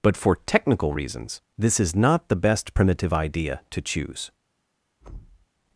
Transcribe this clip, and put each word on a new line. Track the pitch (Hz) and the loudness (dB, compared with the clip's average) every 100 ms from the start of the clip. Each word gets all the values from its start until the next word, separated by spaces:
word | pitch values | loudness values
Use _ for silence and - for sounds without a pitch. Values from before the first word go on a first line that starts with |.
But | 107 - | 2 2
for | 104 87 - | 2 2 2
technical | - - 117 76 | 2 2 0 0
reasons | 73 67 - 55 - _ - | -4 -6 -10 -12 -16 _ -2
this | 113 - | 0 2
is | 92 | 0
not | 92 123 165 _ | 2 2 2 _
the | 95 | 0
best | 104 110 - | 2 0 -2
primitive | - 95 87 87 | 2 2 2 0
idea | 80 78 85 76 65 _ | -2 -2 -4 -4 -6 _
to | - | -10
choose. | - 82 71 - - _ _ _ _ _ _ _ - - - _ _ _ _ | -6 -6 -6 -10 -14 _ _ _ _ _ _ _ -18 -18 -18 _ _ _ _